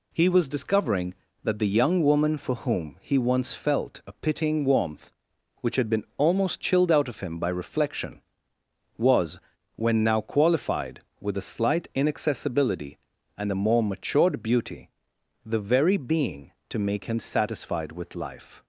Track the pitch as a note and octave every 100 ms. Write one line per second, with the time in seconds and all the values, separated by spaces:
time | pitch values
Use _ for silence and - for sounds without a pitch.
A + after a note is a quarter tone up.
0 | _ - F3+ F3+ C#3+ C#3+ - G3+ D#3+ G2
1 | F2+ - _ _ A2+ G#2 G#2+ G#2 C3+ F#3
2 | D3 D3 D3+ D3+ - B2 C3 G2 D#2 -
3 | - C#3 A#2+ B2+ B2+ - - C3+ B1+ -
4 | - - D#3 D3+ D#3 D#3 C3+ C3 E2 D2+
5 | - _ _ _ _ _ A#2+ - A2+ A2
6 | - - D3+ F#3+ F#3+ - - F3+ F3+ D3+
7 | B2+ - F2+ E2 F2 F2+ F2+ D#3 D3 -
8 | D#2 - _ _ _ _ _ _ _ -
9 | B2 A#2+ F2 - _ _ _ - A2+ A2+
10 | A2 A2 - C#3+ D#3+ E3 - E2 C2+ B1
11 | _ _ G2+ G2 - - A#2 E3 - C3+
12 | D3 - - C3+ C#3+ B2+ C3 E2+ D2 -
13 | _ _ _ - G#2 G2 G#2 A#2 G#2+ F#2
14 | - C#3+ F3 C#3+ A2 A#2+ - C#2 - _
15 | _ _ _ _ G#2+ A2 G2+ B2+ D#3+ G3
16 | B2+ D#3+ A#2 C#2+ C#2+ _ _ A2 G2+ G2+
17 | - A2+ - B2 G#2+ A2 - E2+ D#2 D#2+
18 | F2 F2 C#2+ B1+ - -